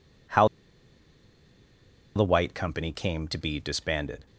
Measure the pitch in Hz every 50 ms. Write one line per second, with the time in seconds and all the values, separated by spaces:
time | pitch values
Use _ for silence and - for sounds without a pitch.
0 | _ _ _ - _ _ - - 107 107 _ _ _ _ _ _ _ - - _
1 | _ _ _ _ _ - _ _ _ _ _ _ - _ _ _ _ - - _
2 | _ - _ 101 107 90 90 85 87 - - - 95 87 73 80 80 82 73 -
3 | - 98 82 80 80 78 - 76 - 80 73 71 - - 73 - - 82 80 76
4 | 73 67 64 60 - _ _